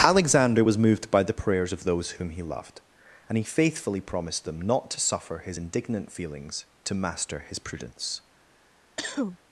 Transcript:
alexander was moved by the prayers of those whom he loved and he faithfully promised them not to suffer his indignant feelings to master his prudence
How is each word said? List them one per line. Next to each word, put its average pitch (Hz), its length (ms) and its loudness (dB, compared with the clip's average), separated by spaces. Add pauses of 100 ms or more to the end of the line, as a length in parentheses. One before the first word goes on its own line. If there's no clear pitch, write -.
alexander 139 600 6
was 107 160 4
moved 110 320 4
by 98 140 6
the 110 80 -2
prayers 92 420 0
of 87 120 -8
those 87 280 0
whom 90 160 -8
he 82 140 -10
loved - 400 -10 (480)
and 113 80 2
he 110 40 2
faithfully 131 600 0
promised 85 420 -6
them 80 160 -8
not 107 300 0
to - 100 -8
suffer - 380 -2
his 87 200 -10
indignant 98 560 -4
feelings 73 540 -10 (180)
to - 120 -4
master 82 520 -4
his - 120 -10
prudence - 640 -10 (1300)